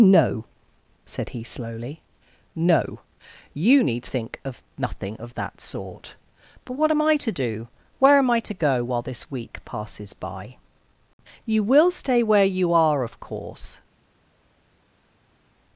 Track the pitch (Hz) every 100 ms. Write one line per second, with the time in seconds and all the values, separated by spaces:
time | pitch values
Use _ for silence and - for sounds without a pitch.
0 | 190 190 113 110 - _ _ _ _ _
1 | - - 110 123 117 - 117 113 120 156
2 | _ _ _ _ _ 165 175 147 101 117
3 | _ _ - - - 143 190 277 165 117
4 | - 123 113 - 135 123 _ - 135 -
5 | 101 107 120 120 101 - - 120 95 90
6 | - - _ _ - - - 262 302 302
7 | 302 302 - 175 123 107 117 _ _ _
8 | 269 285 262 233 - 202 147 127 120 120
9 | 127 123 - 131 113 - - 117 107 -
10 | 101 - 92 92 104 127 _ _ _ _
11 | _ _ - - - 214 202 277 349 -
12 | - 247 214 208 196 185 175 170 160 147
13 | 120 - - 107 90 - - - _ _
14 | _ _ _ _ _ _ _ _ _ _
15 | _ _ _ _ _ _ _